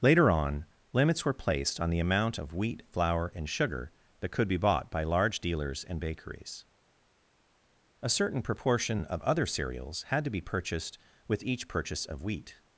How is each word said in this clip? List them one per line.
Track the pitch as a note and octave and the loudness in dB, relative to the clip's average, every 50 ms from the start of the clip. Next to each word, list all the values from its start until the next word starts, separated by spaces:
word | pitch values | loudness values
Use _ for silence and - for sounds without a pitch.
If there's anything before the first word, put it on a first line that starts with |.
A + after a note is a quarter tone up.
Later | B2 C3 E3 E3+ D#3+ A2+ | 8 8 8 8 8 8
on, | E2+ D#2 D2 C#2+ C#2+ D2 D2+ _ _ _ _ _ - | 6 6 2 2 0 -4 -6 _ _ _ _ _ 2
limits | A#2+ C#3+ D#3+ E3 - - | 4 4 4 4 2 0
were | C#3+ C3 | 0 -2
placed | - - - D#2 C#2 C#2 - - - | 0 2 2 2 2 0 -2 -2 0
on | E2+ E2+ | 0 2
the | E2+ E2+ | 2 2
amount | E2 F2 F#2+ G2+ A2 A2+ A2 | 4 4 4 2 2 0 -2
of | E2+ D#2 D2+ E2 | -4 -8 -6 -4
wheat, | F2+ G#2+ A#2 - - - _ | -2 -2 -2 -4 -8 -14 _
flour, | - F2+ E2+ E2+ E2+ E2 E2+ F2 - | 0 0 2 2 2 0 0 -2 -4
and | F2 D2+ D2+ | -6 -6 -6
sugar | - - D3+ A#2+ D2+ B1+ B1 B1+ _ _ _ _ _ _ | 0 0 0 0 0 -6 -6 -8 _ _ _ _ _ _
that | - F2+ | -8 -4
could | - - A#2 | 0 0 2
be | F#2 F#2 | 2 2
bought | E2+ G2+ G#2 F#2 C2 - - | 2 4 4 4 2 0 -2
by | - D#2+ D#2 | -4 -2 0
large | D#2+ E2+ F2+ G2+ A2+ G#2+ - | 2 2 2 2 2 0 -2
dealers | - F2 E2+ D#2 D2 C#2 C2+ - - - | -4 -2 -2 0 -2 -4 -4 -6 -8 -6
and | F2+ D#2+ | -6 -4
bakeries. | D#2 D#2+ D#2+ - - - - - - - - - - _ _ _ _ _ _ _ _ _ _ _ _ _ _ _ _ _ _ _ _ _ _ _ _ _ _ _ | -4 -4 -6 -6 -10 -14 -14 -12 -12 -14 -16 -16 -18 _ _ _ _ _ _ _ _ _ _ _ _ _ _ _ _ _ _ _ _ _ _ _ _ _ _ _
A | - B2 | -2 -2
certain | - - G3 G3+ F#3+ C3 | 2 2 0 0 0 -4
proportion | A2 - A2 - - C3+ B2 A#2 - - - F2 D#2 | -2 -2 -4 0 2 2 2 2 2 0 -2 -2 -2
of | - F2+ D#2+ D2+ | -2 -6 -2 0
other | E2+ F2 D#3+ - | -2 0 0 0
cereals | - - - D2 B1+ B1+ B1 B1+ C#2 E2+ - - | -2 -2 -4 -4 -4 -4 -8 -10 -10 -10 -12 -6
had | - C3 D3 D3 | -4 -4 -2 -2
to | C#3+ | -2
be | G#2+ F2+ | -4 -6
purchased | - - - F#2+ - - F2 E2 - - - _ _ _ _ _ _ | -6 -4 -4 -4 -4 -2 -6 -4 -6 -8 -14 _ _ _ _ _ _
with | - G#2+ - - | -4 -4 -2 -2
each | B2+ B2+ A#2+ - | -4 -4 -4 -6
purchase | - - - D2+ - D#2+ - - | -4 -4 -4 -2 -2 -6 -8 -6
of | - D#2 C#2 D2+ | -8 -8 -8 -6
wheat. | G#2 G#2+ D2+ - - - - _ _ _ | -6 -6 -6 -8 -14 -20 -20 _ _ _